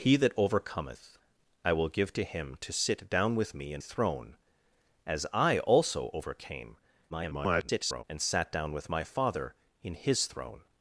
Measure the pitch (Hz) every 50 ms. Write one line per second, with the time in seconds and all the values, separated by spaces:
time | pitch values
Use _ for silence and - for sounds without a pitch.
0 | - 131 135 139 139 120 - - 101 98 107 98 - - - - 76 65 58 -
1 | - - - - _ _ _ _ _ _ _ _ - 87 85 80 80 80 - 101
2 | 98 95 _ 117 98 - - 85 76 67 65 - - - 92 - - - 110 -
3 | 95 - - 90 98 113 117 110 107 - - 69 69 73 73 73 - - - -
4 | 117 95 76 64 57 55 - _ _ _ _ _ _ _ _ _ _ _ _ _
5 | _ - 80 73 80 - - 110 143 170 135 87 - - 117 131 120 - - -
6 | 64 - - 80 - - - - - - - 65 58 57 55 _ _ _ _ _
7 | _ _ 80 82 85 80 73 71 71 98 87 85 85 - - - - - 65 62
8 | 57 - 80 78 - - - 90 85 - - 80 78 76 73 73 - - 82 80
9 | 80 - - 135 131 123 - 76 67 60 - _ _ _ _ _ - 95 82 -
10 | - 139 131 - - - - - 131 120 107 - - _ _ _